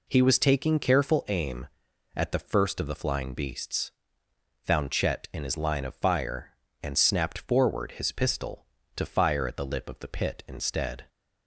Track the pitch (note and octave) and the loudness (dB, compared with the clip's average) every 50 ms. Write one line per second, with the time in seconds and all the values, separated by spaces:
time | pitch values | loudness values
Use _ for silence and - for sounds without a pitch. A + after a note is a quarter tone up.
0 | _ _ - B2+ B2+ C3 B2+ - - C#3+ C3+ C#3+ - D#3 D#3 D3+ - - C3 C#3 | _ _ 4 6 6 6 4 4 4 4 4 4 4 2 2 2 4 4 4 4
1 | C#3 - D#3+ C#3+ - - G#2 F2+ D#2 C#2 B1 B1 C#2 - _ _ _ _ _ _ | 4 4 2 0 2 0 -2 0 0 -2 -4 -6 -8 -12 _ _ _ _ _ _
2 | _ _ - D#2+ E2 - - E2 - _ - G2+ G2 F#2+ - - E2 C#2 D2+ - | _ _ -4 -4 -2 0 -2 -4 -4 _ 2 2 2 2 0 -4 -4 -4 -4 -2
3 | - D#2 C#2 C#2 C2 C2 B1 - C#2+ C2 A#1 - - - - - - - _ _ | -2 -2 0 0 -2 -4 -4 -4 -4 -4 -4 -8 -8 -6 -6 -6 -6 -6 _ _
4 | _ _ _ _ _ _ _ _ _ _ _ _ _ - E2+ D#2 C#2+ C2+ - - | _ _ _ _ _ _ _ _ _ _ _ _ _ 2 2 2 2 0 0 0
5 | - E2 C2+ - - - - E2 C#2+ C2+ - D#2 D#2 D#2 D2+ C#2+ C2+ C2+ - _ | 2 0 0 -2 -6 -10 -8 -6 -4 -4 -4 -2 0 0 0 -2 -4 -6 -6 _
6 | - F#2 F2 D#2 C2 A#1 A#1+ - D#2+ - _ _ _ _ _ _ - D2+ C#2+ - | 0 2 2 2 0 -2 -4 -6 -10 -14 _ _ _ _ _ _ -8 -4 -2 0
7 | - - G2 F2+ E2 E2 - - - - A#2+ C3 C3 A2+ C2 A#1 A#1 - - - | 2 2 2 2 0 0 -4 -10 -4 0 2 4 4 2 0 -2 -6 -8 -8 -6
8 | - - - - B2+ B2 - - B2+ A2 G2+ - _ _ _ _ _ _ _ - | -8 -6 -2 0 -2 -2 0 -4 -6 -8 -8 -12 _ _ _ _ _ _ _ -6
9 | D#2+ - - G2 F2+ D#2+ D2+ C#2+ C2 B1 - - C#2+ C2+ C#2 C2+ - - - _ | -6 0 2 2 2 4 2 0 0 -2 -2 -4 -4 -4 -4 -4 -4 -8 -12 _
10 | - - - - G2 D2 - - - - C2 B1+ - - - D#2 C#2 A#1+ A#1+ - | -10 -8 -4 -2 -2 -2 -4 -6 -12 -12 -10 -6 -6 -4 -2 -2 -4 -4 -6 -10
11 | - _ _ _ _ _ _ _ _ | -16 _ _ _ _ _ _ _ _